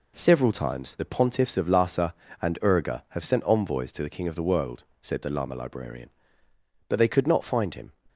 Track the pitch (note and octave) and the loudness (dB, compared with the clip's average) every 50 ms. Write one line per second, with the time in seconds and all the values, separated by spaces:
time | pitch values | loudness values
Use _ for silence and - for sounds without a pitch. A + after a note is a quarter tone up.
0 | _ _ _ - - - F3 D3 C3+ A#2 - - D2+ C2+ C2 C2 C2 - - - | _ _ _ 0 4 4 6 6 6 2 2 0 -4 -4 -4 -6 -10 -12 -8 -8
1 | D#2 _ - - B2+ B2+ - - C3 - - F#2+ E2 E2+ F#2 F2+ F2+ F2+ - - | -8 _ 0 2 2 2 2 0 -2 0 0 -2 2 4 4 4 4 2 0 -2
2 | E2+ E2 - _ _ - - _ - E2+ E2+ - - G2+ F#2+ F2 D2 - A#1+ - | -2 -2 -4 _ _ -20 -12 _ -4 -4 -2 0 2 2 2 2 0 -2 -8 -8
3 | _ _ - E2+ - - - - - E2+ A2 A2 G2+ F2 D2 B1+ B1+ - - - | _ _ -8 -6 -2 0 -2 0 2 2 2 2 2 -2 -2 -4 -4 -6 -6 -6
4 | D2+ D2 - - F2+ E2+ D#2 F2 E2 F2+ F#2 E2 C#2 B1+ A#1+ - _ _ _ _ | -6 -6 -4 -4 -6 -4 -4 -2 0 0 0 0 0 -4 -8 -14 _ _ _ _
5 | - - - C#2 - D2 C#2+ C#2+ C2+ C2 C2 B1+ B1 A#1+ - B1+ B1+ A#1 A#1 A#1+ | -6 -6 -6 -4 -4 -4 -4 -4 -4 -6 -8 -10 -10 -10 -10 -12 -12 -12 -12 -14
6 | A#1+ - _ _ _ _ _ _ _ _ _ _ _ _ _ _ _ _ - A2 | -16 -18 _ _ _ _ _ _ _ _ _ _ _ _ _ _ _ _ 2 4
7 | A#2 A2 - C#3 B2+ D3 E3 - - - B2+ A#2 G#2+ F2 - B1 G#1+ G#1+ _ _ | 4 4 4 2 4 4 2 2 2 0 0 0 0 0 -4 -10 -16 -16 _ _
8 | _ - _ | _ -20 _